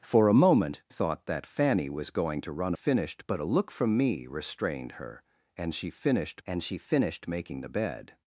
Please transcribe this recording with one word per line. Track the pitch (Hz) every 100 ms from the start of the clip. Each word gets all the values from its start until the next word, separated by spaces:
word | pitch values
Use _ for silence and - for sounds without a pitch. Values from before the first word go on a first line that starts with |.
For | - 117 107
a |
moment | 117 185 139 76 71 _
thought | - 87 76
that | - 76
Fanny | - - 143 104 69
was | 73 76
going | - 82 76
to | 78
run | 73 90
finished, | 87 - 123 80 - -
but | 92
a |
look | 76 147 202
from | - 117 110
me | 135 78 64
restrained | 76 - - 95 69 62
her, | - 58 57 _ _ _ -
and | 85
she | - 87
finished | - 143 117 78 -
and | - 90
she | - 92
finished | _ 147 98 - -
making | 87 - 67
the | 65
bed. | 104 104 58 - _ _